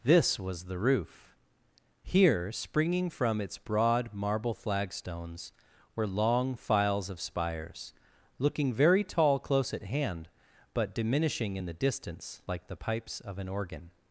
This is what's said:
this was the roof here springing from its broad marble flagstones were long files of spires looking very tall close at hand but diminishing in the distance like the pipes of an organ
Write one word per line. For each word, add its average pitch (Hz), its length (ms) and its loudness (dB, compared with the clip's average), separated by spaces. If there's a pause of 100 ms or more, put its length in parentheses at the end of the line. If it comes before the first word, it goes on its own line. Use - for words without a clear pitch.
this 151 360 4
was 92 240 -6
the 90 160 -6
roof 107 560 0 (640)
here 110 500 4
springing 170 600 0
from 113 280 0
its 101 200 -6
broad 117 520 2
marble 107 440 -2
flagstones 87 960 -4 (440)
were 110 120 0
long 120 480 2
files 101 540 2
of 90 120 -8
spires 82 720 -6 (460)
looking 139 340 0
very 175 300 4
tall 151 340 2
close 135 380 0
at - 80 -8
hand 95 440 -4 (460)
but 104 220 -2
diminishing 113 640 0
in 92 100 -4
the 85 80 -6
distance - 720 -4
like 90 220 -6
the 92 80 -8
pipes - 460 -6
of 98 180 -8
an 95 100 -6
organ 87 400 -6 (220)